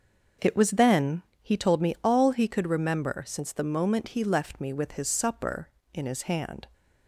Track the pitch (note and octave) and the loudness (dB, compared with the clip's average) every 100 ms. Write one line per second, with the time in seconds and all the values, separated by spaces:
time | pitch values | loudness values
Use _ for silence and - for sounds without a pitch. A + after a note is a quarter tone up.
0 | _ _ _ _ F3+ - G#3 G3 B3 F3+ | _ _ _ _ 0 4 2 6 6 6
1 | C#3 E3 _ _ - G#3 F#3+ E3+ E3+ - | 2 -4 _ _ -4 0 2 2 2 0
2 | A3 B3 C4+ B3 A3 - E3+ D#3+ D#3+ D#3+ | 2 4 4 4 0 0 -2 0 0 -2
3 | C#3 - - - C#3+ - D3+ D3+ F#3 A3 | -4 -6 -8 -8 -8 -6 -4 0 0 0
4 | - A#3+ G#3 E3+ - - C3+ C#3 D3 - | -2 -4 0 0 -2 -8 -8 -4 -6 -4
5 | C#3 - - - - - - _ _ - | -4 -2 -2 -4 -6 -6 -12 _ _ -8
6 | C3+ C3 - E3 C#3 - - _ _ _ | -6 -6 -4 -4 -4 -12 -18 _ _ _